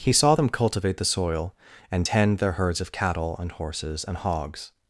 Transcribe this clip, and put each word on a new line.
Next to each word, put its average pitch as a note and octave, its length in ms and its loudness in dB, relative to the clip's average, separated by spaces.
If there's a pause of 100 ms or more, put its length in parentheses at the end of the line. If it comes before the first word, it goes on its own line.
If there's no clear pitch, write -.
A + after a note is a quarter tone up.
He C3+ 120 2
saw D3+ 200 6
them D#3 160 4
cultivate G2+ 480 0
the - 80 -6
soil E2+ 500 -2 (380)
and F2+ 160 0
tend G#2 320 4
their F#2+ 240 0
herds F2+ 220 0
of - 100 -8
cattle E2 480 -2
and F2 100 -6
horses D#2 540 -8
and F2+ 140 -6
hogs. - 540 -4 (180)